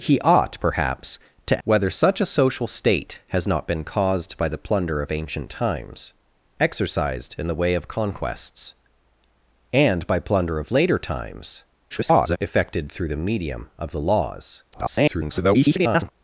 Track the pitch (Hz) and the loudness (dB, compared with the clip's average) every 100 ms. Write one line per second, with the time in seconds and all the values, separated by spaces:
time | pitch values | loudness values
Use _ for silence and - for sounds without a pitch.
0 | - 139 151 170 69 - 85 - 67 - | 4 4 6 4 2 -2 -2 0 -2 0
1 | - - _ _ - - - 107 95 - | 0 -2 _ _ -2 -2 2 2 2 2
2 | 170 196 190 - 131 - 117 - 120 85 | 2 2 0 4 2 0 -2 0 2 0
3 | - - _ 92 92 80 - 80 78 - | -2 -14 _ -2 0 -2 -2 -4 -2 0
4 | 95 95 - - 80 73 - 101 85 73 | 0 0 -2 -4 -4 -4 -2 -2 0 -2
5 | 73 78 78 82 64 - 117 76 52 - | -2 -4 -4 -8 -8 -4 -2 -2 -4 -6
6 | - _ _ _ _ _ 165 - 95 - | -6 _ _ _ _ _ -2 0 0 0
7 | 76 64 - - 82 80 87 87 - - | -2 -4 -6 -6 -4 0 0 0 -2 -4
8 | 104 - 62 - - - - - _ _ | -4 -4 -6 -4 -4 -2 -4 -4 _ _
9 | _ _ _ _ _ _ _ 131 143 90 | _ _ _ _ _ _ _ 2 4 2
10 | 80 92 - 101 87 78 76 139 180 107 | 0 -2 2 0 0 -4 0 0 2 0
11 | - - 55 - - - - _ _ - | -2 -6 -8 -4 -2 -2 -6 _ _ -4
12 | - 156 - - 101 104 87 - 73 - | 4 4 4 -2 0 0 0 -4 -6 -6
13 | 82 73 87 113 78 60 - - 80 82 | -4 -2 -2 -2 -4 -8 -12 -10 -8 -4
14 | 78 104 64 50 - - _ - - - | 0 0 0 -4 -6 -6 _ -6 -4 2
15 | 151 85 76 - 92 107 139 151 165 104 | 2 0 -2 0 4 4 4 2 2 2
16 | - _ | -2 _